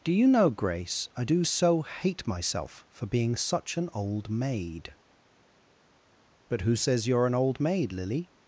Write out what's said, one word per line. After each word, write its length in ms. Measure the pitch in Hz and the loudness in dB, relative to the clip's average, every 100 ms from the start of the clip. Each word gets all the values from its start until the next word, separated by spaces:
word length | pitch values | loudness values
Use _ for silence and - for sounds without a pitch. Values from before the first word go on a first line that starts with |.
Do 80 | - | 2
you 160 | 185 262 | 4 6
know, 220 | 247 180 | 6 6
Grace, 580 | 110 98 87 90 - - | 4 -2 -2 -6 -8 -8
I 100 | - | -6
do 200 | 120 170 | 0 2
so 400 | 170 - 175 165 | 2 2 2 2
hate 420 | 147 - 185 185 | -2 -4 -4 -2
myself 600 | - 90 - 92 71 - - | -6 -4 -4 -4 -6 -14 -20
for 180 | - 104 | -10 -2
being 280 | 120 117 | 0 0
such 420 | 117 - 175 - - | 0 -2 -4 -4 -6
an 140 | 170 | -4
old 380 | 107 101 104 104 | -4 -4 -4 -4
maid." 640 | 110 135 117 85 80 - - _ _ _ _ _ _ _ _ _ _ _ _ _ _ _ | -4 -2 -4 -6 -10 -14 -20 _ _ _ _ _ _ _ _ _ _ _ _ _ _ _
"But 180 | 117 95 | -2 0
who 80 | |
says 320 | 120 - 123 113 | 0 0 0 2
you're 180 | 123 | 2
an 100 | 123 | 2
old 260 | 123 131 123 | 2 0 0
maid, 320 | 147 190 117 | 0 0 -2
Lily?" 400 | 92 92 131 175 _ | -4 -4 -4 -6 _